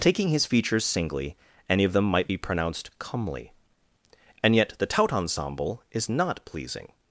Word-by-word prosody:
Taking 180 Hz, +2 st, +4 dB
his 150 Hz, -2 st, +3 dB
features 110 Hz, -2 st, +2 dB
singly, 75 Hz, -8 st, -2 dB, 0.3 s
any 95 Hz, +2 st, +4 dB
of 95 Hz, -, +3 dB
them 100 Hz, +1 st, +3 dB
might 90 Hz, -1 st, +2 dB
be 95 Hz, -, -2 dB
pronounced 85 Hz, -3 st, -3 dB
comely. -, -, -7 dB, 0.9 s
And 110 Hz, +1 st, +7 dB
yet 110 Hz, -1 st, +4 dB
the -, -, 0 dB
tout 215 Hz, 0 st, +3 dB
ensemble 75 Hz, -6 st, -3 dB
is -, -, -2 dB
not -, -, -1 dB
pleasing. 65 Hz, -, -9 dB
95 Hz, 160 wpm, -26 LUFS, 85-110 Hz, 0.9 s, And